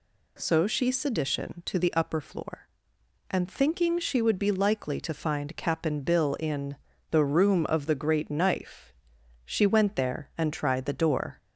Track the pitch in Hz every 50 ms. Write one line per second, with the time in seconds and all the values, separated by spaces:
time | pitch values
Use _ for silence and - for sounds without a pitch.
0 | _ _ _ _ _ _ _ - - - 170 160 175 220 - - 254 247 254 -
1 | - 285 233 170 135 - - - - - - 170 - - - 175 165 170 - 165
2 | 160 - - 156 - - - - - - - - - _ _ _ _ _ _ _
3 | _ _ _ _ _ _ - 185 180 185 - - 277 302 339 - 349 339 339 339
4 | 339 - - 247 226 226 208 185 202 202 196 185 196 208 220 - - - 143 139
5 | 135 - 156 - - 160 147 143 143 143 - - - 180 160 - - 165 151 147
6 | 135 160 170 170 156 143 135 - - 156 151 143 139 139 143 - _ _ _ _
7 | _ _ - 156 147 139 143 165 196 202 196 175 156 - - 156 139 151 151 -
8 | - 151 156 151 147 - 151 151 175 190 151 - - - - - - - - -
9 | _ - - _ _ - - - _ - - - 214 196 214 220 208 202 - -
10 | 131 127 127 - 139 _ _ - 160 156 143 - - 139 131 131 131 - 135 -
11 | 165 160 135 - - - - _ _ _ _